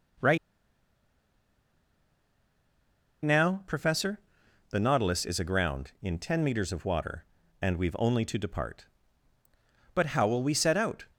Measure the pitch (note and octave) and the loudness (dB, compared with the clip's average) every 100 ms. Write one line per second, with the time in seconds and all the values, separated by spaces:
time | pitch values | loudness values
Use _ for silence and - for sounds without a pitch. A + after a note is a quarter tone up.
0 | _ _ B2+ D#3+ _ _ _ _ _ _ | _ _ 2 2 _ _ _ _ _ _
1 | _ _ _ _ _ _ _ _ _ _ | _ _ _ _ _ _ _ _ _ _
2 | _ _ _ _ _ _ _ _ _ _ | _ _ _ _ _ _ _ _ _ _
3 | _ _ D3+ D3+ E3+ F#3+ - D3 D#3+ D#3+ | _ _ 2 4 4 0 -4 -2 0 0
4 | G3 G#3 _ _ _ _ _ G#2 A2+ C#3 | -4 -6 _ _ _ _ _ 0 2 2
5 | G2 F2 - E2+ E2+ F#2+ E2+ C2+ C2+ _ | 2 0 -2 -4 0 0 0 -2 -10 _
6 | F#2+ E2+ - E3 D3 A2+ F2+ F2+ G2 E2 | -6 -4 -2 0 0 0 -2 -4 -2 -2
7 | - - _ _ _ _ G2 F2 F2+ - | -2 -10 _ _ _ _ -2 2 0 2
8 | A#2 A#2+ A2+ A2+ F#2+ - A1+ - - _ | 0 2 -2 -4 -4 -4 -6 -8 -20 _
9 | _ _ _ _ _ _ _ _ _ - | _ _ _ _ _ _ _ _ _ -2
10 | D#3+ C#3 G#2+ A#2+ C3+ D3+ E3 E3+ G#3+ - | 0 2 2 2 0 2 2 2 -2 -6
11 | - | -16